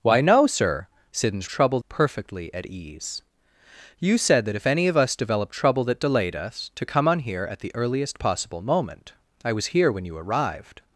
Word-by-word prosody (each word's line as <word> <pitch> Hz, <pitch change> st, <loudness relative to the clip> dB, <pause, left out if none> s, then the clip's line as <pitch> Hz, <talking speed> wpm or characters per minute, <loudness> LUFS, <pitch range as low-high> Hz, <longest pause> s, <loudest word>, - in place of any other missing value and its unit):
"Why, 115 Hz, +1 st, +6 dB
no 225 Hz, -, +7 dB
sir," -, -, 0 dB, 0.2 s
Siddons 100 Hz, -6 st, -2 dB
trouble, 135 Hz, -2 st, +2 dB
perfectly 105 Hz, -, -3 dB
at 90 Hz, 0 st, -8 dB
ease. 80 Hz, -4 st, -10 dB, 0.8 s
"You 210 Hz, +7 st, +3 dB
said 125 Hz, -, +5 dB
that 105 Hz, -1 st, -3 dB
if 105 Hz, -, -6 dB
any 170 Hz, +7 st, +4 dB
of 175 Hz, -, 0 dB
us 130 Hz, -3 st, +4 dB
developed 105 Hz, -2 st, -2 dB
trouble 130 Hz, -3 st, +2 dB
that 125 Hz, 0 st, -2 dB
delayed 125 Hz, -, +1 dB
us, -, -, -8 dB
to -, -, -6 dB
come 145 Hz, +2 st, +1 dB
on 170 Hz, 0 st, +4 dB
here 100 Hz, -7 st, -5 dB
at -, -, -9 dB
the -, -, -9 dB
earliest 130 Hz, +4 st, -3 dB
possible -, -, -3 dB
moment. -, -, -2 dB, 0.3 s
I 115 Hz, -, 0 dB
was 105 Hz, -2 st, -2 dB
here 175 Hz, -6 st, +3 dB
when 95 Hz, -3 st, -8 dB
you 85 Hz, -2 st, -11 dB
arrived." 80 Hz, -, -4 dB
120 Hz, 190 wpm, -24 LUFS, 100-145 Hz, 0.8 s, no